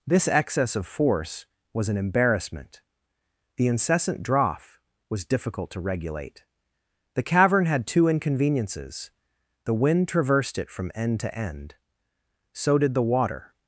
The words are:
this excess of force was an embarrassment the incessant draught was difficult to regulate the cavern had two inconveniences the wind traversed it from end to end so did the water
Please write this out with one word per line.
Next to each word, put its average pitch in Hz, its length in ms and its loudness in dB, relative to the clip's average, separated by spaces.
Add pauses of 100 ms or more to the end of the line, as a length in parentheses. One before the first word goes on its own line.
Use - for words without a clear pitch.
this 175 200 2
excess 139 480 0
of 98 120 -2
force 101 580 0 (280)
was 110 160 -2
an 104 80 0
embarrassment 98 840 -2 (760)
the 123 100 2
incessant 123 560 0
draught 123 560 -2 (300)
was 98 160 -4
difficult 117 460 -4
to 92 100 -8
regulate 82 640 -6 (680)
the 127 80 0
cavern 185 420 4
had 147 200 0
two 170 220 4
inconveniences 139 1040 -2 (540)
the 117 80 0
wind 156 340 2
traversed 139 500 0
it 85 120 -6
from 92 260 -6
end 113 240 -2
to - 180 -6
end 73 380 -8 (800)
so 147 240 2
did 143 180 2
the 127 80 2
water 117 500 -2 (140)